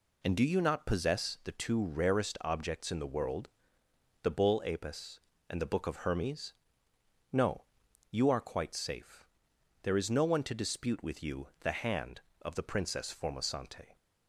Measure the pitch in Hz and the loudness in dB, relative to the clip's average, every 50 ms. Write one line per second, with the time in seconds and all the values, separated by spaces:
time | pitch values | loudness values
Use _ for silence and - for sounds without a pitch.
0 | _ _ _ _ - 104 92 92 123 151 175 190 175 156 156 - _ - 113 90 | _ _ _ _ 0 0 4 4 4 4 4 4 4 2 2 0 _ 0 0 4
1 | 82 85 82 - - - - - - 92 - - - - 117 113 104 87 73 76 | 4 2 2 2 0 -6 -8 -6 -10 -10 -8 -6 -2 0 2 2 2 0 2 4
2 | 85 92 95 107 101 - - - - 80 80 80 76 82 80 - - - 92 80 | 4 4 4 4 2 -2 -6 -6 -2 -2 -2 -2 -2 -4 -4 -4 -4 -6 -4 -4
3 | 73 69 67 73 71 64 67 87 - - _ _ _ _ _ _ _ _ _ _ | -4 -2 -2 -2 -2 0 -2 -4 -6 -10 _ _ _ _ _ _ _ _ _ _
4 | _ _ _ _ - 90 78 - 98 101 107 110 - 87 82 - - 76 73 - | _ _ _ _ -2 0 2 6 6 6 6 4 0 -2 -4 -4 -6 -8 -8 -8
5 | - - - - _ _ _ _ _ _ - 87 80 73 - 92 - 85 78 - | -12 -14 -16 -18 _ _ _ _ _ _ -4 -2 0 0 0 0 0 -2 -6 -2
6 | - 92 87 87 87 131 147 - - - _ _ _ _ _ _ _ _ _ _ | -2 0 0 0 0 -2 -4 -6 -10 -14 _ _ _ _ _ _ _ _ _ _
7 | _ _ _ _ _ _ - 131 127 95 - - - _ _ _ _ _ _ _ | _ _ _ _ _ _ 2 4 4 4 2 -4 -12 _ _ _ _ _ _ _
8 | _ _ - 107 127 143 135 113 - - - 92 82 - - - - - 71 58 | _ _ 2 4 4 6 4 2 0 -2 -2 -2 -2 -2 -4 -8 -6 -4 -6 -8
9 | - - - - - _ _ _ _ _ _ _ _ _ _ _ - 101 95 101 | -8 -18 -20 -20 -20 _ _ _ _ _ _ _ _ _ _ _ -2 2 2 2
10 | 95 101 113 135 156 165 165 156 135 - 123 110 104 - - - - 120 113 - | 2 2 2 2 4 4 2 0 0 -4 -4 -4 -2 -4 -4 -4 -2 -2 -2 -2
11 | - 80 76 - - 76 67 67 67 - _ _ - 90 80 - - 117 104 78 | -2 -6 -6 -4 -4 -4 -4 -6 -8 -12 _ _ -4 -2 -2 -2 -2 -2 -2 -2
12 | 62 62 57 - _ _ _ _ - 85 - - - - - 104 90 - - - | -4 -6 -14 -18 _ _ _ _ -10 -6 -6 -6 -6 -2 -2 -2 -2 0 -4 -6
13 | - - - - - 78 69 65 - - - 73 64 - - - - - - _ | -6 -8 -8 -4 -4 -4 -4 -4 -4 -4 -4 -6 -10 -12 -14 -18 -18 -20 -20 _
14 | _ _ _ _ _ | _ _ _ _ _